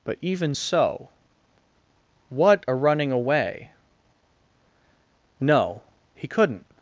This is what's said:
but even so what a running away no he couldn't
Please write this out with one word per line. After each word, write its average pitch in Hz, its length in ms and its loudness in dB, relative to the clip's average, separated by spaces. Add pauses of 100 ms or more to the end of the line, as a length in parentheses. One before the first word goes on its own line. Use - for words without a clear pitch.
but - 180 -6
even 170 340 -2
so 131 540 -2 (1200)
what 180 400 2
a 131 60 0
running 147 360 0
away 127 600 -2 (1700)
no 127 420 2 (320)
he - 140 -12
couldn't 165 400 0 (140)